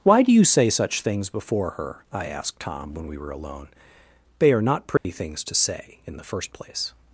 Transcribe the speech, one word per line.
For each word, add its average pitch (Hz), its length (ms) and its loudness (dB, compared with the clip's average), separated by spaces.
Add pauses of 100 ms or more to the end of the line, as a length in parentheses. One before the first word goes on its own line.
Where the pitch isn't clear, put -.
"Why 220 200 8
do 254 80 4
you 226 120 8
say 123 280 4
such - 300 -2
things 101 280 -4
before 101 420 -4
her?" - 400 -12
I 92 140 -8
asked 73 340 -10
Tom 73 360 -10
when 80 100 -10
we 76 140 -10
were 73 100 -10
alone. 71 380 -12 (720)
"They 147 120 6
are 113 100 2
not 135 260 0
pretty - 240 -2
things 78 340 -10
to - 100 -12
say, - 520 -4
in - 100 -14
the 78 80 -16
first - 300 -10
place." - 400 -12 (200)